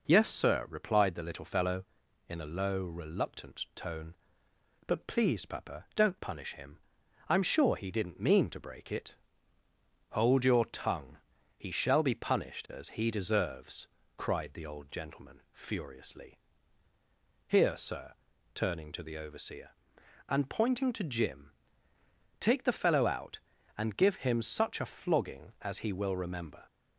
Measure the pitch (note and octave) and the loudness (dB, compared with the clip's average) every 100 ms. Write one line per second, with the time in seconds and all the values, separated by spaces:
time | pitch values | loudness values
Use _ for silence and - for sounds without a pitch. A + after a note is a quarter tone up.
0 | - F3+ A3 - B2+ D2 A1+ D#2 - G#2+ | 6 6 6 2 4 2 -2 -8 2 4
1 | G2 E2+ E2 - D#2 F#2+ F2+ F#2 - _ | 4 2 -6 -6 -2 0 2 0 -6 _
2 | _ _ _ E2+ D2+ E2+ G2 G2 F#2 E2 | _ _ _ -8 -4 -2 0 -2 -4 -6
3 | D#2+ F2+ C3 - - - - - F2+ D#2+ | -6 -4 -4 -6 -12 -10 -12 -8 -6 -6
4 | D#2+ - _ _ _ _ _ _ - E3+ | -8 -14 _ _ _ _ _ _ -2 -2
5 | - - G#3+ G#2+ - - - D2 - - | 0 0 2 0 -4 -8 -8 -12 -8 0
6 | G#3+ F#3 - D#2 C2+ - C#2 - _ _ | 0 0 -8 -6 -8 -10 -14 -16 _ _
7 | _ _ - F3 F#3 - B3 G2 F#2+ A2 | _ _ 0 2 4 4 4 2 0 -2
8 | F2+ E2 A2+ G3+ G#2+ - - C2 - G#2 | -2 -2 4 4 4 -4 -10 -12 -6 -6
9 | - - _ _ _ _ _ _ _ _ | -6 -18 _ _ _ _ _ _ _ _
10 | _ G#2+ A#2 C3+ B2+ B2 A2+ - A2 E2+ | _ 2 4 6 6 4 2 -2 -2 -2
11 | C2 D2+ _ _ _ _ F#2+ - B2+ C#3+ | -6 -18 _ _ _ _ -6 -2 2 4
12 | C#3+ A#2 - A#2+ C2+ - - C2+ - - | 2 -2 0 0 -2 -10 -10 -10 -8 -2
13 | A2+ G#2+ F#2 G#2+ E2 C2+ - - - _ | 0 0 2 2 2 -4 -8 -10 -10 _
14 | _ - - F2 D2 D2 D#2 D2 C#2+ F2 | _ -8 -2 -2 -2 -8 -8 -8 -8 -8
15 | D#2 - C#2+ C2+ _ - - G2 C#2+ C2 | -8 -12 -18 -20 _ -18 -6 -4 -4 -10
16 | - - C2 - _ _ _ _ _ _ | -12 -12 -18 -20 _ _ _ _ _ _
17 | _ _ _ _ _ G3+ C3 E2 - D#2 | _ _ _ _ _ 4 4 2 -4 -4
18 | C2 - _ _ _ - G2+ E2 D#2 D#2 | -8 -20 _ _ _ -2 -2 -2 -6 -10
19 | D#2+ D#2 D#2 D2 - D2 C#2 _ _ - | -8 -8 -8 -8 -8 -8 -14 _ _ -20
20 | - - - C#3 C#3 - A#3+ B3 C4 A#3 | -20 -20 -2 -2 0 2 2 2 0 0
21 | E3 A#2 G2 C#2 C#2+ _ _ _ _ _ | -2 0 0 -2 -18 _ _ _ _ _
22 | _ _ _ _ - C4+ - - F3 D3+ | _ _ _ _ 0 2 0 2 2 4
23 | A2 B1+ C2+ - _ _ _ - A2 G#2+ | 4 0 -6 -16 _ _ _ -4 -4 4
24 | G3+ F#3 C3 A#2 A2 - A3 - C3 - | 2 4 0 2 2 2 0 -2 -8 -6
25 | - D#3+ F#2+ C2+ E2+ - G2+ G2 G#2+ F#2 | 2 2 2 -8 -14 -8 -6 -2 -2 0
26 | G2 F#2 F2 F2 E2 - - _ _ | 0 0 -2 -4 -6 -12 -20 _ _